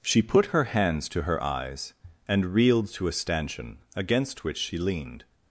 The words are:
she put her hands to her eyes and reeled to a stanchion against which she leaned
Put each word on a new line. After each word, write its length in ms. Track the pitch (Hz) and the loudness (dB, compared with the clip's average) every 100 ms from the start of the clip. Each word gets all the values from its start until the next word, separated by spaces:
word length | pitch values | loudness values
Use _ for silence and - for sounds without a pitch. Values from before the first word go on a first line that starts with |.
she 200 | - 117 | 4 4
put 240 | 110 190 202 | 6 4 4
her 160 | 165 | 0
hands 440 | 127 110 95 78 - | 2 2 2 2 -2
to 120 | 87 | -4
her 180 | 80 82 | 0 -2
eyes 500 | 71 65 65 67 - _ - _ - | -2 -4 -6 -10 -14 _ -20 _ -2
and 280 | 101 90 | 0 2
reeled 320 | 98 123 117 104 | 4 6 4 0
to 140 | - 90 | -4 -4
a 40 | |
stanchion 680 | - - 82 73 - 58 55 _ | -2 -2 -2 -2 -8 -12 -16 _
against 480 | - 92 120 135 - | -8 0 0 0 -6
which 140 | 80 71 | -6 -6
she 220 | - 82 | -6 -2
leaned 460 | 92 85 64 57 - _ _ | -2 -2 -8 -16 -20 _ _